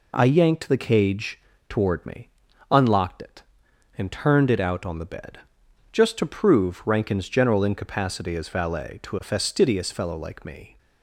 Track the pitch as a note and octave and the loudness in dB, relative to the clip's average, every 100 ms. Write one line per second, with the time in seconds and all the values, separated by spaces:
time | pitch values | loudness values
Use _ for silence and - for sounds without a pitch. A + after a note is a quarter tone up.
0 | _ A#2+ B2+ D#3 E3 D#3+ - C3 - A2+ | _ 2 4 6 4 2 -2 -2 2 4
1 | G2 G2 - - _ _ _ - G2 E2 | 4 0 -8 -14 _ _ _ -2 0 -2
2 | - - - _ _ _ _ C3+ B2 G2+ | -6 -16 -18 _ _ _ _ 4 6 2
3 | F2+ - - - _ _ _ _ _ - | 0 -8 -20 -20 _ _ _ _ _ -8
4 | F#2+ - D3+ C#3+ C3+ A2 F2+ F2+ F#2+ E2 | -8 -2 2 4 4 2 0 -4 -6 -8
5 | E2+ - - - _ _ _ _ _ - | -10 -12 -14 -20 _ _ _ _ _ 0
6 | A3 - E3 - G#3 C3 F#2 F2 - G#2+ | 0 0 -6 0 4 4 2 -4 0 0
7 | G#2 G2+ F#2 - B2+ G#2 G2+ G2+ - - | 0 -4 0 2 4 2 0 -2 -6 -6
8 | F#2+ - F2+ E2 D2+ F#2 E2+ E2 A#1 - | -6 -6 -6 -6 -4 -4 -4 -4 -8 -14
9 | - G2 - G#2 - - F#3+ G2 - - | -8 -10 -4 -4 -4 2 2 2 -4 -6
10 | F2 D#2+ D#2+ - - D2 - _ _ _ | -6 -6 -10 -12 -16 -16 -20 _ _ _